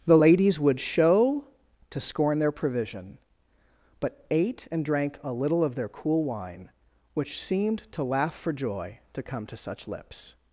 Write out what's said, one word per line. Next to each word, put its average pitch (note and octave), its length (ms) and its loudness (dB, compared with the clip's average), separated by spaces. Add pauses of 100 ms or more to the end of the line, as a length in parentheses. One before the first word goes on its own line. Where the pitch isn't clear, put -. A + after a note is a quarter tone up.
The E3 120 8
ladies E3 440 6
would C#3 200 2
show A3 640 2 (440)
to - 100 -10
scorn D3+ 400 0
their D3+ 120 2
provision, A#2+ 680 -6 (800)
but - 320 -6
ate F#3 400 0
and D#3+ 140 -2
drank C#3+ 380 -2
a C3+ 100 -6
little D3 300 0
of C3+ 120 -2
their A#2+ 140 -4
cool D#3 340 0
wine, F#2 480 -8 (420)
which - 280 -6
seemed G#3 500 -2
to D#3 120 -4
laugh C3+ 320 -2
for - 180 -4
joy G#2+ 460 -6 (140)
to - 100 -8
come A2+ 240 -8
to A2 100 -14
such - 300 -10
lips. - 480 -12 (180)